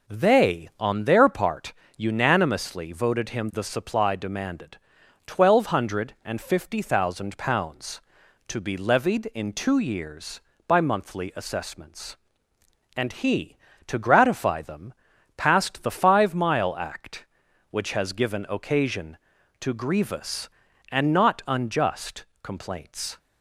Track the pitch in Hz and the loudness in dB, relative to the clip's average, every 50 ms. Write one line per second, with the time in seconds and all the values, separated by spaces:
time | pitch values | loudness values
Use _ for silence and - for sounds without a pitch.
0 | _ _ 104 107 143 208 254 269 190 98 87 85 85 - _ - 107 104 101 104 | _ _ -4 2 4 6 6 8 6 4 2 -2 -10 -18 _ -2 0 0 0 0
1 | 104 127 170 220 262 277 - - 101 87 78 - - - - - _ _ _ - | 4 6 8 8 8 6 6 2 0 0 0 -2 -12 -16 -18 -18 _ _ _ -4
2 | 107 110 110 113 120 135 165 190 185 143 107 92 - - - 92 82 82 85 85 | -2 -2 2 4 6 6 6 6 4 2 0 -2 -4 -8 -8 -8 -8 -8 -4 -2
3 | 120 120 120 120 110 - - 123 107 110 - 110 101 - - 113 - - - 113 | 0 0 0 0 -4 -4 -4 -4 -4 -4 -4 -6 -6 -4 -6 -8 -8 -2 0 2
4 | 104 101 98 95 101 95 98 98 98 92 87 78 - - - - _ _ _ _ | 2 2 0 -2 -4 -6 -6 -4 -6 -6 -8 -10 -14 -20 -20 -20 _ _ _ _
5 | _ _ _ _ _ - - - 185 190 214 247 214 - 170 143 120 107 101 104 | _ _ _ _ _ -10 2 4 6 6 6 4 4 2 0 0 0 0 -2 -4
6 | 107 - - _ _ 104 113 113 - - 185 180 - - - 220 - - 127 101 | -4 -6 -10 _ _ -8 -8 -8 -2 -2 -2 -2 -2 -4 -6 -6 -2 0 0 2
7 | 92 90 90 - 101 101 - - - - 123 107 87 78 76 - - - - - | 2 0 -2 -4 -8 -10 -8 -6 -4 -2 0 -2 -2 -4 -10 -14 -14 -14 -14 -14
8 | _ _ _ _ _ _ _ _ _ - - 120 90 104 95 90 98 107 123 131 | _ _ _ _ _ _ _ _ _ -8 -8 -6 -4 -4 -6 -4 0 2 2 2
9 | 127 180 214 233 220 226 _ 113 107 104 101 - - 262 277 269 220 135 104 90 | 2 0 -2 -2 -4 -8 _ -6 -6 -4 -6 -2 0 2 2 2 2 0 -4 -4
10 | 78 78 76 76 - - - - _ _ _ _ _ - 170 175 165 143 113 95 | -6 -8 -12 -14 -14 -14 -16 -16 _ _ _ _ _ 2 4 4 4 2 0 -2
11 | - - - 95 90 98 - - - - - 107 95 - - 90 80 73 _ - | -4 -8 -8 -8 -8 -8 -8 -12 -10 -6 -6 -6 -6 -8 -14 -16 -18 -20 _ -16
12 | - - - _ _ _ _ _ _ _ _ _ _ _ _ _ _ _ _ 127 | -16 -16 -16 _ _ _ _ _ _ _ _ _ _ _ _ _ _ _ _ -6
13 | 127 123 - - - 269 240 131 80 - _ _ _ _ _ _ _ - - 120 | -6 -4 -6 -2 0 0 0 0 -2 -6 _ _ _ _ _ _ _ -6 -6 -4
14 | 110 117 135 196 254 262 208 - - 101 82 80 80 - 76 73 85 123 - _ | 4 6 6 8 6 4 2 0 0 -2 -2 -2 -8 -12 -14 -14 -16 -18 -18 _
15 | _ _ _ _ _ _ _ - - 151 165 190 - - - - - - - - | _ _ _ _ _ _ _ -2 2 2 4 4 2 -2 -10 -6 -6 -6 -2 4
16 | - 185 190 202 214 196 156 175 175 170 156 123 98 92 85 87 87 78 - - | 4 6 6 6 4 2 0 -2 0 2 2 2 0 -2 -2 -4 -8 -10 -10 -16
17 | - - - - - _ _ _ _ _ _ _ _ _ - 110 101 - - 110 | -18 -18 -18 -18 -20 _ _ _ _ _ _ _ _ _ -6 -4 -4 -2 -2 -2
18 | 98 92 95 101 123 113 107 101 101 - 101 101 - - 147 147 139 127 107 104 | -4 -4 -2 -2 -2 -2 -2 -8 -6 -6 -8 -8 -4 -2 0 0 0 0 -4 -8
19 | 82 78 80 _ _ _ _ _ _ _ _ _ - 135 123 113 120 135 185 208 | -10 -12 -16 _ _ _ _ _ _ _ _ _ -4 -4 -4 -4 -2 -2 0 0
20 | 190 - - - - - - - - - _ _ _ _ _ _ _ - 127 135 | 0 -2 -4 -8 -8 -10 -10 -10 -10 -14 _ _ _ _ _ _ _ -4 -2 0
21 | 143 151 151 175 214 233 - - - - 131 127 123 113 - 151 147 92 - - | 2 4 4 4 4 2 0 -2 -4 -4 -2 -2 -2 -2 -2 0 0 0 -2 -4
22 | - - - - - _ _ _ - - 98 87 - - 92 82 73 _ _ - | -14 -14 -14 -16 -20 _ _ _ -12 -12 -10 -10 -8 -8 -10 -10 -10 _ _ -10
23 | - - - _ _ _ _ _ | -10 -10 -12 _ _ _ _ _